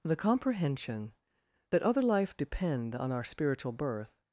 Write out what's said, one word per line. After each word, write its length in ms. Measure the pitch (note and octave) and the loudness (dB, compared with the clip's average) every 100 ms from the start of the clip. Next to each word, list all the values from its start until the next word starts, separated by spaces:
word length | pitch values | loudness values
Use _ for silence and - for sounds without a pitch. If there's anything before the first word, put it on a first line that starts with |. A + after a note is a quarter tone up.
The 120 | D#3 | 0
Comprehension 960 | D#3+ G#3 B3+ C4 G#3+ D3+ C3+ - A2 A2 _ _ _ _ _ _ | 0 2 2 2 0 0 0 -4 -6 -8 _ _ _ _ _ _
that 120 | F3 | 2
other 180 | G#3+ B3+ | 4 4
life 360 | B3 G3+ F#3+ - | 4 2 0 -2
depend 580 | C#3+ - F3+ C3 A#2 | -4 -2 0 0 -2
on 160 | B2 C3 | -4 -2
our 140 | B2+ | -2
spiritual 480 | A#2+ - D3 C3+ B2+ | -4 -2 -2 0 -4
birth 400 | A#2 D3 A2 G#2+ _ _ | -4 -4 -4 -8 _ _